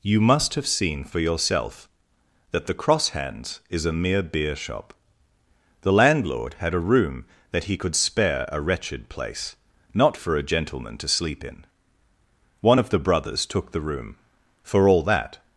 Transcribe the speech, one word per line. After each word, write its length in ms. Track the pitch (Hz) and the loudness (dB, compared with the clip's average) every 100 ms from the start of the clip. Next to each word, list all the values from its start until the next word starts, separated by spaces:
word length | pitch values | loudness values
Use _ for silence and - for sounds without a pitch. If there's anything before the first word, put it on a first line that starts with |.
You 160 | 101 107 | 2 4
must 360 | 110 143 - | 6 4 2
have 120 | - - | -4 -4
seen 360 | - 92 73 | -2 -2 -2
for 160 | 78 87 | -6 -2
yourself 680 | 82 82 - 85 57 - - _ _ _ _ _ _ | 0 0 0 -2 -2 -12 -20 _ _ _ _ _ _
that 140 | 85 | -6
The 80 | - | -4
Cross 360 | 90 - 151 - | -4 0 2 0
Hands 500 | - 67 53 64 - _ | -4 -8 -10 -14 -14 _
is 160 | 87 | -4
a 80 | 82 | -2
mere 300 | 80 90 98 | 0 0 0
beer 320 | 85 78 76 | -2 -4 -4
shop. 380 | 71 - 55 - - _ _ _ _ _ _ _ _ | -6 -8 -10 -12 -20 _ _ _ _ _ _ _ _
The 120 | 95 | 2
landlord 640 | 98 131 156 90 60 58 - | 6 6 4 0 -4 -6 -6
had 140 | 85 | -2
a 60 | 87 | -2
room 460 | 85 127 80 64 - _ _ | 2 2 2 -4 -16 _ _
that 140 | 87 | -6
he 120 | 101 98 | -2 -4
could 180 | 92 | -2
spare 520 | 80 - - 98 65 62 | -2 -2 0 0 0 -4
a 100 | 76 | -4
wretched 480 | 76 92 - 64 55 | -2 -2 -4 -12 -12
place, 460 | - 58 - - - _ _ _ | -10 -8 -8 -12 -14 _ _ _
not 240 | 104 143 - | 2 2 2
for 200 | 87 76 | -2 -2
a 60 | |
gentleman 540 | 71 80 76 67 57 58 | 0 -2 -2 -8 -12 -10
to 80 | - | -4
sleep 360 | - 82 71 | -4 -4 -6
in. 220 | 64 - - _ _ _ _ _ _ _ _ _ | -12 -16 -20 _ _ _ _ _ _ _ _ _
One 180 | 107 127 | 4 4
of 140 | 104 | 4
the 80 | 92 | 0
brothers 460 | 80 80 67 60 | 2 2 0 -6
took 260 | - 98 - | -4 -6 -4
the 100 | 85 | -6
room 360 | 76 69 55 - _ _ _ _ | -6 -8 -10 -18 _ _ _ _
for 240 | - 101 98 | 0 4 6
all 160 | 90 | 6
that." 360 | 80 90 53 - _ | 4 -2 -2 -16 _